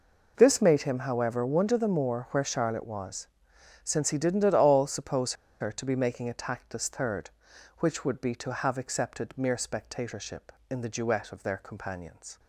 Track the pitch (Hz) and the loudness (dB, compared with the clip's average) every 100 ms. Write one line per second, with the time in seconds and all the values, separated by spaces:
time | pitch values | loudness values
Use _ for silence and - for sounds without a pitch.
0 | _ _ _ - 262 - 196 147 147 127 | _ _ _ 8 8 10 6 6 2 -4
1 | 135 120 117 120 123 151 208 233 220 170 | -4 0 0 0 0 0 2 0 0 0
2 | 131 120 123 143 139 - 117 110 - 104 | 0 -2 -2 -2 -2 -2 -2 -2 -6 -10
3 | 95 - - _ _ _ - - - 156 | -8 -12 -14 _ _ _ -20 -14 -4 -2
4 | 143 151 165 202 202 156 143 139 139 - | 0 0 0 2 4 6 8 6 4 -6
5 | - 135 127 - _ _ 107 - 131 131 | -2 -2 -2 -6 _ _ -8 -6 -4 0
6 | 123 - 120 117 - 123 _ 117 - - | 0 -2 -8 -6 -8 -8 _ -8 -8 -4
7 | 127 95 - _ _ - - _ 165 - | -4 -4 -8 _ _ -20 -20 _ -2 0
8 | 147 120 127 120 143 120 139 131 - - | -4 -2 -4 -4 -8 -2 -2 -2 -6 -4
9 | 120 - 113 - 131 123 - 107 - - | -4 -4 -10 -2 -2 -2 -4 -6 -8 -8
10 | 120 104 - - - _ _ 127 113 117 | -8 -8 -10 -12 -14 _ _ -8 -6 -4
11 | 117 107 - 95 104 95 - 104 - 92 | 0 0 -2 -8 -6 -6 -8 -10 -8 -8
12 | 82 - - - | -12 -16 -20 -20